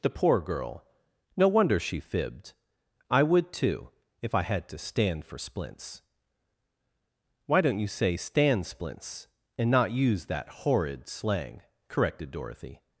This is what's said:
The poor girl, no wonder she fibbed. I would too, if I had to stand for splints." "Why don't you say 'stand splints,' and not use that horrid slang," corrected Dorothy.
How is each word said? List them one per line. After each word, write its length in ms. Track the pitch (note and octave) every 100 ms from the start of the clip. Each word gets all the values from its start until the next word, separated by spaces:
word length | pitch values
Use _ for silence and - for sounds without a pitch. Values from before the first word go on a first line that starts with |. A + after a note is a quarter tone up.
The 80 | C3+
poor 320 | - F3+ A2+
girl, 440 | D#2 D2+ B1 - _ _ _ _ _ -
no 100 | F#3+
wonder 320 | G#3+ F3+ F2+
she 200 | - D#2
fibbed. 540 | - F2+ B1 A#1+ - _ _ _ _ _ _
I 140 | B2+
would 280 | D3+ F3 F3
too, 380 | - A#2+ B1 - _ _ _
if 120 | A2+
I 80 | G2
had 260 | F2 G2 -
to 80 | D#2
stand 480 | - - G2+ D#2
for 120 | - C#2+
splints." 640 | - - C2+ - - - _ _ _ _ _ _ _ _ _ _ _ _ _ _
"Why 160 | - D#3+
don't 180 | D#3 G#2
you 80 | G2+
say 300 | - G2 F2
'stand 480 | - - D3 A2
splints,' 600 | F2 - E2 - - - - _ _ -
and 120 | A#2
not 220 | C3 G2+
use 340 | B2 C3 G2
that 240 | - D2+ -
horrid 580 | - D3 A#2+ D2+ C2+ -
slang," 540 | - G#2+ G2 B1+ A1+ _ _ _
corrected 440 | - F#2+ - D2
Dorothy. 520 | D2+ A#1+ A1+ C2 - _ _